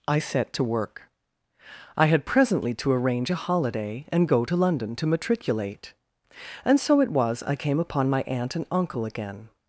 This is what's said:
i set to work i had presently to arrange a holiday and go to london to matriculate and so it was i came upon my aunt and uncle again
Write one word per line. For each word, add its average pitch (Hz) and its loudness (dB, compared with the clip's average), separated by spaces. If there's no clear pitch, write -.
i 151 2
set 135 -2
to 139 -2
work 113 -4
i 156 4
had 151 2
presently 180 2
to 139 -2
arrange 123 0
a 180 0
holiday 123 -2
and 170 2
go 120 2
to 175 -2
london 151 0
to 160 -4
matriculate 120 -2
and 277 6
so 285 4
it 262 2
was 120 0
i 143 0
came 147 0
upon 139 0
my 135 2
aunt 127 -4
and 165 -4
uncle 170 -2
again 107 -8